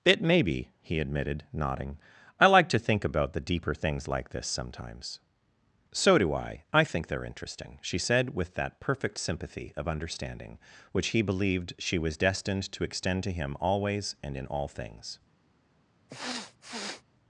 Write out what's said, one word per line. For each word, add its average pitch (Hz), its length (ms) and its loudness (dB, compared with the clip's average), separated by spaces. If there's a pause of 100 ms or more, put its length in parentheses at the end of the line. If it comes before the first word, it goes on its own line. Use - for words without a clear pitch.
"It 185 160 6
may 165 220 4
be," 67 300 0 (100)
he 82 180 -2
admitted, 73 440 -2 (100)
nodding. 69 460 -4 (400)
"I 180 80 8
like 190 220 8
to 117 100 2
think 107 240 2
about 71 300 0
the 82 60 -2
deeper 80 360 -2
things 71 320 -2
like 67 220 -4
this - 180 -8
sometimes." 60 720 -8 (720)
"So 190 260 6
do 85 160 4
I. 60 300 -6 (100)
I 156 100 8
think 85 240 -2
they're 64 180 -4
interesting," - 580 -12
she - 160 -2
said 123 320 2
with 87 240 -4
that 69 240 -4
perfect - 400 -2
sympathy - 560 -6
of 76 120 -2
understanding 64 720 -6 (340)
which 92 180 0
he 113 120 4
believed 92 560 0
she - 220 0
was 80 180 0
destined 95 540 0
to - 120 -4
extend 92 420 -2
to 101 60 -2
him 73 300 -2
always 101 640 0
and 69 120 -6
in 67 120 -6
all 71 200 -4
things. 55 520 -12 (2000)